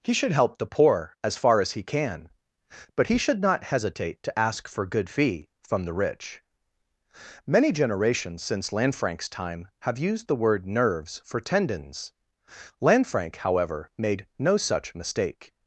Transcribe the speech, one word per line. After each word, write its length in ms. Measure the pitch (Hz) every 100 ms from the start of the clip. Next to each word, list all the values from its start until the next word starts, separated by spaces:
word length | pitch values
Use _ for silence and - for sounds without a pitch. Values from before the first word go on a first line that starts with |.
He 100 | -
should 180 | 240 262
help 260 | 143 120 -
the 80 |
poor 500 | - - 151 95 80 _
as 140 | 107 -
far 240 | 127 110
as 120 | 92
he 100 | 107
can, 480 | 95 147 139 80 80 _ _ _ _ - -
but 120 | -
he 140 | 123 240
should 220 | - 226
not 240 | 190 180
hesitate 580 | - 135 104 - 87 -
to 160 | - -
ask 300 | 113 - -
for 180 | - 98
good 240 | 113 95
fee 380 | - 143 85 - _
from 240 | - 101
the 80 | 87
rich." 480 | 85 95 - - - _ _ _ _ _ _ _ - - - -
Many 260 | 185 302
generations 720 | 156 127 98 110 123 92 85
since 260 | - 104 92
Lanfranc's 560 | 101 131 135 98 85 -
time 400 | - 90 85 90 _
have 160 | - 120
used 300 | 175 220 -
the 80 | 135
word 300 | 110 101 92
nerves 540 | 110 120 82 80 -
for 160 | - 120
tendons. 720 | - 196 175 90 71 69 - _ _ _ _ - - _
Lanfranc, 560 | 143 233 254 107 82 -
however, 540 | 95 92 85 78 - -
made 280 | 110 101 - -
no 180 | 147 202
such 380 | - 78 -
mistake. 580 | 85 - - 92 - - _